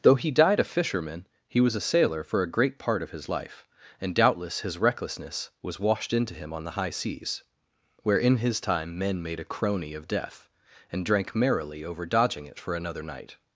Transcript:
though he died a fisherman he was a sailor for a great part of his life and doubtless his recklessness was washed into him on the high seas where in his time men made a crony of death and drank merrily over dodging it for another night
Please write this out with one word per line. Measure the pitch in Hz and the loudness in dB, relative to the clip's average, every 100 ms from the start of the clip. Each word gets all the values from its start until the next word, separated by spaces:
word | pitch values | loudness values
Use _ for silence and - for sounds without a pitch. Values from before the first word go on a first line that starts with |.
though | 123 | 8
he | 135 160 | 6 4
died | 135 165 202 | 4 6 4
a | |
fisherman | - - - 90 78 82 - _ _ | 2 0 -2 -2 -4 -8 -12 _ _
he | 123 | 2
was | 123 | 4
a | 107 | 2
sailor | - 170 131 80 | 0 4 4 0
for | 78 104 | -2 0
a | 90 | 0
great | 95 135 135 | 2 0 0
part | - 104 | -2 -2
of | 80 | -4
his | 80 73 | -8 -4
life | 82 - - _ _ - _ | -4 -4 -16 _ _ -20 _
and | 92 | -2
doubtless | 90 117 82 87 - | 4 4 4 -6 -6
his | 98 82 | -6 0
recklessness | 113 - 85 - 73 - - _ | 0 0 -8 -8 -8 -10 -10 _
was | 90 85 | -10 -2
washed | 104 107 - | 0 0 0
into | 120 120 | -2 -2
him | - 80 | -6 -8
on | 80 | -8
the | 80 98 | -6 -4
high | 90 | -4
seas | - 113 71 - - _ _ _ _ _ _ | -4 -6 -6 -8 -10 _ _ _ _ _ _
where | 107 101 | 2 4
in | 123 127 | 4 4
his | 120 110 | 2 0
time | - 85 80 85 | 0 0 -2 -2
men | 98 92 | -2 -2
made | 82 80 | -4 -6
a | |
crony | 80 - 104 101 76 | -8 -2 -2 -2 -4
of | 76 78 | -8 -4
death | 101 - - _ _ _ - _ | -4 -4 -14 _ _ _ -20 _
and | 92 | -6
drank | 87 101 95 | 2 2 2
merrily | 110 131 98 76 76 | 0 2 0 -2 -8
over | 80 82 | -8 -6
dodging | 87 113 123 - | 0 2 2 -2
it | 73 - | -10 -12
for | - | -6
another | 85 85 80 | -4 -4 -6
night | 78 67 50 - _ | -8 -10 -14 -20 _